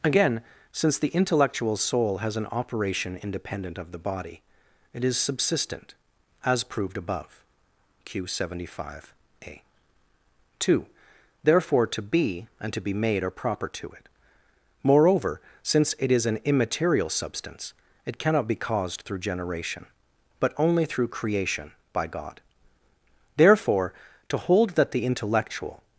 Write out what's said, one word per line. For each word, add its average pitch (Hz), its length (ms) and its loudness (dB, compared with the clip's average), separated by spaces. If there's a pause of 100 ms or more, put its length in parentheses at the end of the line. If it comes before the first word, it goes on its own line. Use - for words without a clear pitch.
Again, 147 380 2 (300)
since - 260 0
the - 120 0
intellectual 139 680 2
soul 107 420 0
has 107 180 -4
an 107 140 -4
operation 101 720 -4
independent 95 560 -6
of 87 140 -10
the 87 60 -10
body, 87 440 -6 (520)
it 123 100 -4
is 127 140 2
subsistent, - 760 -4 (520)
as 127 180 2
proved 95 320 -6
above 90 460 -6 (640)
(Q. 92 200 -6
Seventy 87 520 -6
five, 73 360 -12 (300)
A. 76 180 -18 (960)
Two): 147 300 2 (560)
therefore 151 440 4
to - 140 -6
be 107 460 -2 (140)
and 117 100 -6
to 110 80 -4
be 95 140 -4
made 104 300 0
are 92 80 -2
proper 107 360 -4
to - 220 -12
it. - 180 -20 (760)
Moreover, 139 580 4 (200)
since - 380 2
it 127 120 0
is 117 140 4
an 110 200 0
immaterial 135 640 2
substance - 640 -8 (320)
it 131 120 -8
cannot 151 300 0
be 110 80 0
caused 95 460 -4
through 95 180 -8
generation, 87 680 -6 (540)
but 127 180 2
only 165 280 2
through 123 220 -2
creation 98 640 -4 (200)
by 82 160 -2
God. 78 320 -10 (960)
Therefore 127 580 6 (360)
to 135 80 0
hold 190 340 4
that 147 200 2
the 120 120 -2
intellectual 110 800 -2 (140)